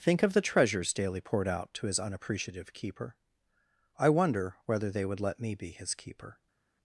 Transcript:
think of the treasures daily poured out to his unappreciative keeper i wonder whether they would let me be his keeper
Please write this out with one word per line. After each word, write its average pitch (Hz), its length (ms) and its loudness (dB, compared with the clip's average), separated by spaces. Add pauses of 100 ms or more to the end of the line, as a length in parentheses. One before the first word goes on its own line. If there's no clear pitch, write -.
think 175 220 4
of 196 100 2
the 208 80 4
treasures 104 520 2
daily 92 280 -2
poured 98 260 0
out 90 280 -4
to - 100 -6
his 98 140 0
unappreciative 95 720 -6
keeper - 440 -10 (840)
i 143 100 6
wonder 135 460 2 (100)
whether 107 240 2
they 98 160 -2
would 98 140 -2
let 101 200 -2
me 113 140 -4
be 98 160 -8
his 90 240 -8
keeper - 480 -12 (440)